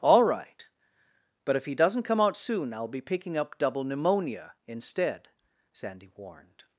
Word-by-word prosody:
"All - - +9
right. - - -2 0.8
But 135 - +2
if 135 0 -2
he 140 - -5
doesn't 185 - +4
come 225 -1 +2
out 205 -2 +4
soon 200 - -1
I'll 115 +1 -6
be 130 +1 -8
picking 180 -2 -4
up 150 - -3
double 135 0 0
pneumonia 165 +8 -1
instead," 115 0 -3 0.4
Sandy 95 0 -11
warned. 100 -2 -18
145 Hz, 160 wpm, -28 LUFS, 120-190 Hz, 0.8 s, All